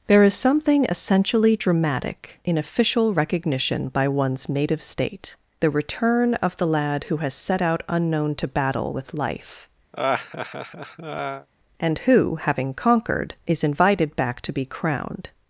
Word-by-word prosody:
There 205 -1 +8
is 200 0 +6
something 285 +4 +4
essentially 200 +4 +3
dramatic 165 -9 -2
in 175 -3 0
official 225 - +1
recognition 155 -5 -1
by 135 +1 0
one's 135 -1 -1
native 150 +2 -1
State 200 -3 -4 0.2
the 160 - +3
return 235 +11 +1
of 180 -4 -2
the 175 - -1
lad 145 -2 -1
who 160 - -3
has 140 -4 -3
set 185 +6 -1
out 165 -2 0
unknown 160 -3 -1
to - - -5
battle 135 0 -2
with - - -9
life, - - -6 2.1
and 160 -2 -1
who, 240 -10 +4
having 135 -4 -2
conquered, 235 - +1
is 165 -2 +1
invited 160 +1 +3
back 125 -1 -2
to - - -5
be 135 - -3
crowned. 130 - -5
165 Hz, 140 wpm, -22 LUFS, 145-205 Hz, 2.1 s, There